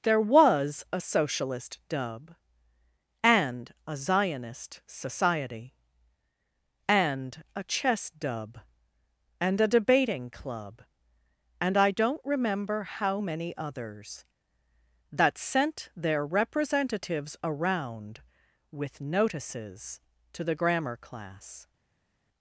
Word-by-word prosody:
There 220 -1 +5
was 215 - +6
a 180 - -2
socialist 135 -7 -2
dub, 140 +2 -6 0.9
and 155 - +4
a 155 -1 -7
zionist 140 - -1
society, 130 - -2 1.1
and 150 -7 +2
a 195 - -6
chess 245 +2 0
dub, 115 -7 -7 0.8
and 190 +3 +1
a 220 - +6
debating 230 - +3
club, 115 -2 -11 0.8
and 185 +2 0
I 200 0 +6
don't 225 - 0
remember 215 -6 -1
how 195 0 -2
many 170 -4 -5
others, 115 -9 -9 0.9
that - - +3
sent 285 +4 0
their 155 -3 0
representatives 215 - -1
around 145 - -3 0.5
with 145 -2 -8
notices 125 - -3 0.3
to 170 - -7
the 165 -1 0
grammar 165 -6 0
class. 100 -5 -15
160 Hz, 95 wpm, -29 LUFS, 130-205 Hz, 1.1 s, was